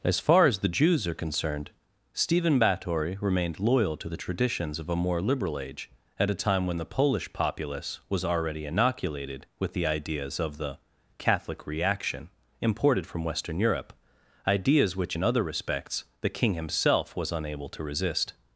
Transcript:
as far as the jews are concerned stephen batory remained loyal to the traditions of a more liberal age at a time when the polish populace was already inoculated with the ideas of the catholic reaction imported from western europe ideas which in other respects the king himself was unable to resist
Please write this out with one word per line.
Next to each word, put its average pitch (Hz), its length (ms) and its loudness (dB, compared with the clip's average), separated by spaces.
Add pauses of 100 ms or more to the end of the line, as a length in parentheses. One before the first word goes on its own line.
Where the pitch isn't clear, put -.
as 98 160 2
far 175 280 6
as 104 120 2
the 95 100 2
jews 135 380 2
are 85 60 -2
concerned 76 560 -2 (420)
stephen 165 480 2
batory 92 640 2
remained 90 380 2
loyal 104 380 4
to 85 120 -8
the 85 80 -2
traditions 82 640 -2
of 78 80 -6
a 87 80 2
more 87 240 2
liberal 98 400 0
age 67 300 -10 (280)
at 98 120 2
a 101 140 -2
time 95 220 2
when 87 120 0
the 82 80 -2
polish 131 480 0
populace 73 720 -4
was 90 160 0
already 82 400 0
inoculated 73 840 -2 (120)
with 92 160 -2
the 87 120 0
ideas 76 540 -2
of 78 160 -2
the 73 220 -6 (400)
catholic - 480 0
reaction 78 640 -2 (320)
imported 113 440 2
from 82 200 -4
western 82 340 -4
europe 98 320 0 (560)
ideas 101 480 2
which 90 220 -2
in 85 80 0
other 117 200 2
respects - 600 -4 (180)
the 101 80 0
king 107 240 0
himself 82 640 -2
was 82 140 -4
unable 76 380 -6
to - 140 -10
resist 78 500 -4 (240)